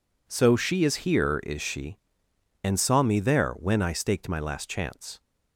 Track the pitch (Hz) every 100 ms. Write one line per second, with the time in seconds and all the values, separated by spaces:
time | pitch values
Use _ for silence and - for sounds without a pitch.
0 | _ _ _ - 123 120 - 185 151 -
1 | 185 139 71 76 - 76 - - 69 -
2 | _ _ _ _ _ _ 98 95 - 131
3 | 131 104 101 147 69 - 87 110 90 82
4 | - 98 - 80 76 69 - - 76 -
5 | - - _ _ _